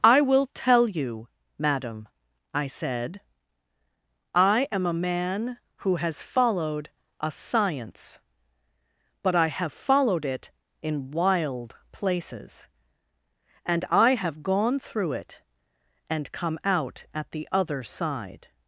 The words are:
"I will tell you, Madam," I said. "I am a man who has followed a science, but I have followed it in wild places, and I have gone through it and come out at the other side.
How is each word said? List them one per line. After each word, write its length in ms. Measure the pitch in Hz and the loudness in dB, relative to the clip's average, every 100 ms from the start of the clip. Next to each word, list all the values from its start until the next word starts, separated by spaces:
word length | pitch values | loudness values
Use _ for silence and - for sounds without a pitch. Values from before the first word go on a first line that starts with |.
"I 180 | 226 277 | 8 6
will 260 | 269 269 277 | 6 2 2
tell 400 | - - 240 240 | -2 4 6 4
you, 400 | 170 131 113 117 _ _ - | 0 -4 -4 -10 _ _ -2
Madam," 480 | 151 139 123 110 110 _ _ _ _ | 0 0 -2 -8 -12 _ _ _ _
I 140 | 147 143 | -4 -4
said. 540 | - 151 120 123 190 _ _ _ _ _ _ _ _ _ _ _ | -4 -4 -2 -4 -8 _ _ _ _ _ _ _ _ _ _ _
"I 360 | 175 190 220 269 | 4 4 4 0
am 160 | 190 180 | 0 0
a 60 | |
man 680 | 165 180 175 180 196 240 240 _ _ | 0 -2 -2 -2 -2 -4 -8 _ _
who 200 | 196 170 | -2 0
has 260 | 165 156 | 0 -4
followed 680 | - 254 240 190 156 151 147 _ _ _ | -2 2 2 2 -2 -4 -8 _ _ _
a 120 | 156 | -6
science, 880 | - - 233 202 143 113 - - - _ _ _ _ _ _ _ _ _ _ | -4 -2 0 0 -2 -8 -12 -14 -16 _ _ _ _ _ _ _ _ _ _
but 120 | 190 | 0
I 140 | 175 160 | 2 0
have 240 | - 165 | 0 -6
followed 520 | - - 277 262 175 | -4 2 4 4 0
it 260 | 143 131 - _ _ _ | -2 -6 -10 _ _ _
in 300 | 156 151 131 | -4 -4 -4
wild 680 | 156 185 185 151 127 120 - _ | 0 2 2 0 -4 -8 -14 _
places, 760 | - 196 180 - 107 - - - _ _ _ _ _ _ _ _ _ | -4 -2 -2 -4 -12 -12 -14 -16 _ _ _ _ _ _ _ _ _
and 200 | - 170 - | -2 -2 2
I 240 | 180 233 | 4 4
have 280 | 247 170 151 | 2 -2 -4
gone 360 | 151 190 226 269 | -2 0 0 -2
through 340 | - 220 175 | -4 -4 -2
it 280 | 117 - - _ _ _ _ _ _ _ | -4 -6 -18 _ _ _ _ _ _ _
and 220 | 156 143 | -6 -4
come 280 | - 170 160 | -4 -4 -2
out 420 | 202 180 139 - - | 0 0 -2 -10 -10
at 180 | 156 147 | -8 -6
the 180 | 156 156 | -8 -2
other 320 | 196 175 143 | -2 0 -4
side. 680 | 120 - 165 135 98 - - _ | -6 -6 -4 -4 -8 -14 -20 _